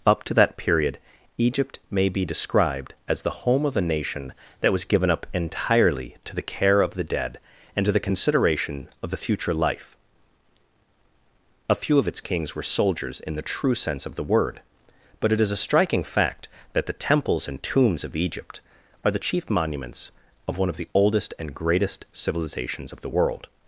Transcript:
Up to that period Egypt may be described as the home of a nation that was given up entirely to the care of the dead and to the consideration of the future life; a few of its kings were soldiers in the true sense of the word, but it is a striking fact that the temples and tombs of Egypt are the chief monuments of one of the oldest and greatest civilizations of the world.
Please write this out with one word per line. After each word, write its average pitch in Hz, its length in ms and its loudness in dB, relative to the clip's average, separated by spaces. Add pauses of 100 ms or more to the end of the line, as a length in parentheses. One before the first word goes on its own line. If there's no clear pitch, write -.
Up - 200 4
to - 80 -4
that 117 240 4
period 76 400 0 (400)
Egypt 123 420 0 (100)
may 98 200 2
be 95 160 0
described 78 680 0 (140)
as 80 140 0
the - 160 -4
home 135 280 2
of 127 120 0
a 101 40 2
nation 76 520 -2 (280)
that - 100 2
was 95 140 0
given 92 240 2
up 82 240 0
entirely 85 840 0 (100)
to - 100 -10
the 90 60 -2
care 98 400 2
of 92 140 0
the 90 80 -2
dead 65 360 -4 (360)
and 101 100 0
to 101 60 4
the 98 80 2
consideration 85 920 0 (120)
of 85 100 -6
the 78 60 -4
future - 360 -2
life; 78 420 -2 (1700)
a 107 60 4
few 147 240 0
of 110 80 0
its 85 120 -4
kings 82 360 -4
were 76 80 -6
soldiers 87 580 -2
in 80 140 -6
the 76 120 -6
true 127 280 0
sense 71 320 -4
of 69 80 -10
the 78 80 -4
word, 78 400 0 (560)
but 110 120 2
it 107 80 2
is 104 120 2
a 101 140 2
striking 151 380 2
fact - 460 -2 (240)
that 80 140 0
the - 120 -6
temples 139 480 0
and 69 140 -8
tombs 110 420 2
of 65 120 -8
Egypt - 440 -4 (460)
are 107 60 4
the 101 80 -2
chief - 320 -4
monuments 76 600 -2 (360)
of 90 100 -4
one 95 120 2
of 80 80 -4
the 85 180 -8
oldest 101 420 2
and 76 160 -8
greatest 87 580 0
civilizations 78 800 -4
of - 100 -14
the 67 140 -8
world. 80 360 0 (180)